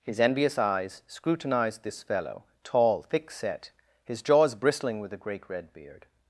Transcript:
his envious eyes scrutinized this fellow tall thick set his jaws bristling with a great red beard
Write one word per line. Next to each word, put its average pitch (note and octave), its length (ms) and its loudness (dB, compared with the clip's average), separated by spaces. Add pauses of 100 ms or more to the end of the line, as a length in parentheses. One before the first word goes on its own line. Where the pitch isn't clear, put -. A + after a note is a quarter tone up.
his G#2+ 160 -6
envious C3 380 4
eyes F#2+ 500 -2
scrutinized C3 760 -2
this - 180 -10
fellow D#2+ 420 -6 (200)
tall A2+ 460 2
thick D#3 200 -2
set - 420 -8 (320)
his A#2 180 -8
jaws D3 340 6
bristling A2+ 460 0
with G2+ 120 -10
a G2 60 -10
great G2 300 -10
red F2 240 -10
beard C#2+ 340 -20 (240)